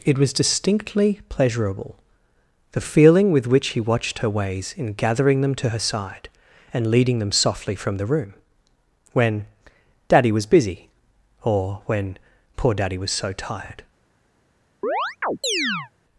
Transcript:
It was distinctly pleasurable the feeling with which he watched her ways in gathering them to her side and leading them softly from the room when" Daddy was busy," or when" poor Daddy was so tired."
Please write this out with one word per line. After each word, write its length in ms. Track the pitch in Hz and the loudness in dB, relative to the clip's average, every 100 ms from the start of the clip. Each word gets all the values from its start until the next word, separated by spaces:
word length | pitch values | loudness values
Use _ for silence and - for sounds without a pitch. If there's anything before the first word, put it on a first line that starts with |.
It 140 | - 135 | 0 2
was 160 | 139 | 0
distinctly 840 | - 135 - - 208 - 202 208 202 - | 2 0 0 0 0 -2 0 0 0 -8
pleasurable 680 | - 127 117 104 98 - - _ _ _ _ _ _ _ | 0 0 2 -4 -4 -12 -16 _ _ _ _ _ _ _
the 80 | - | -8
feeling 520 | - - 156 175 202 | 0 8 8 8 4
with 140 | 147 120 | 2 4
which 220 | 135 - | 0 2
he 120 | 123 | -4
watched 380 | 110 113 - - | 0 -2 -2 -4
her 100 | 113 | -4
ways 440 | 104 98 95 - - | -2 -4 -6 -8 -8
in 160 | 117 | -8
gathering 480 | 104 113 117 135 135 | -4 -2 2 2 2
them 120 | 139 | 0
to 180 | 131 120 | -2 -4
her 100 | 113 | -2
side 500 | - 113 98 - - _ _ _ _ | -4 -6 -8 -14 -20 _ _ _ _
and 180 | 131 113 | -4 2
leading 300 | 117 127 120 | 4 2 0
them 100 | 104 | -2
softly 460 | - 120 101 - 95 | 0 0 -2 -6 -6
from 200 | - 98 | -4 -4
the 80 | |
room 300 | 104 156 101 - _ _ _ _ _ _ _ | -2 -2 -4 -14 _ _ _ _ _ _ _
when" 340 | 135 117 107 104 _ - _ _ _ _ | 0 0 0 -8 _ -20 _ _ _ _
Daddy 240 | 156 123 | 4 4
was 120 | 107 | 0
busy," 460 | 104 180 104 85 _ _ _ _ _ _ | 4 4 4 -8 _ _ _ _ _ _
or 400 | 117 101 95 101 - | -2 -2 -2 -8 -6
when" 320 | 107 98 90 _ _ _ - | -4 -4 -10 _ _ _ -2
poor 180 | 131 | 0
Daddy 240 | 101 95 92 | 0 -2 -4
was 120 | 95 | -6
so 220 | - 104 | -6 -6
tired." 520 | 92 - 104 - - _ _ _ _ _ _ _ _ _ _ 440 740 932 988 - - - - - 1077 988 _ _ | -8 -10 -12 -12 -20 _ _ _ _ _ _ _ _ _ _ -6 -4 -6 -8 -8 -6 -4 -2 -2 -6 -10 _ _